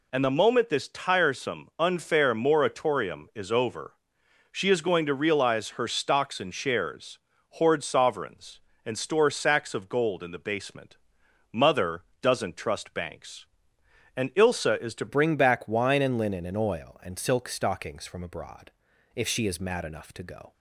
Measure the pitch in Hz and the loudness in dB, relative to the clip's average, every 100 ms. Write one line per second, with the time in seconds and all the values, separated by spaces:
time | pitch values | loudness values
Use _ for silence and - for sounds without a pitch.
0 | _ 131 135 139 214 247 226 139 - - | _ 0 2 4 6 4 2 -2 -4 -8
1 | - 185 160 127 - 80 76 - 170 175 | 0 4 2 0 -8 -8 -12 -2 0 0
2 | - 160 139 110 131 156 127 - 160 139 | 0 2 4 2 2 4 2 0 -2 0
3 | 98 73 76 113 92 117 123 82 67 _ | -2 -6 -12 -12 -2 0 0 -4 -16 _
4 | _ _ _ _ _ - 190 185 180 170 | _ _ _ _ _ -2 2 2 4 2
5 | 147 135 156 151 123 113 101 - 117 - | 2 0 2 4 4 2 -4 -6 -4 -4
6 | - 143 135 - 92 - 139 117 80 - | 0 0 0 -8 -10 -6 -2 -2 -2 -8
7 | - - _ _ _ - 160 156 - 139 | -18 -20 _ _ _ 0 2 2 0 2
8 | 127 98 67 - - - _ _ - 110 | 2 0 -12 -14 -20 -20 _ _ -10 -8
9 | - 156 147 - 151 147 - 120 95 123 | -2 2 2 2 2 2 0 -8 -4 -2
10 | 113 87 87 85 104 101 - - - _ | -2 -4 -10 -8 -6 -6 -8 -18 -20 _
11 | _ _ _ _ _ 110 143 139 87 85 | _ _ _ _ _ 2 4 4 -2 -4
12 | _ _ 131 127 - - 117 101 - - | _ _ 0 0 -2 -6 -4 -4 -6 -8
13 | 80 - - - _ _ _ _ _ _ | -8 -12 -20 -20 _ _ _ _ _ _
14 | _ - 131 185 233 233 - 107 113 - | _ -6 -2 6 4 6 0 0 -2 -8
15 | 107 143 160 147 131 120 - 113 127 143 | -2 2 2 4 4 4 0 0 2 2
16 | 135 120 107 95 87 101 110 82 67 - | 2 0 0 -2 -4 -2 0 -2 -8 -16
17 | - 90 - 127 - - 107 95 85 73 | -12 -6 0 0 -2 -4 -2 -2 -8 -12
18 | - 90 85 85 71 55 - _ _ _ | -12 -12 -10 -10 -12 -16 -20 _ _ _
19 | _ - 113 - 107 87 92 90 80 78 | _ -6 -4 0 -2 -2 -4 -6 -6 -12
20 | - - 87 73 - _ | -16 -16 -14 -16 -20 _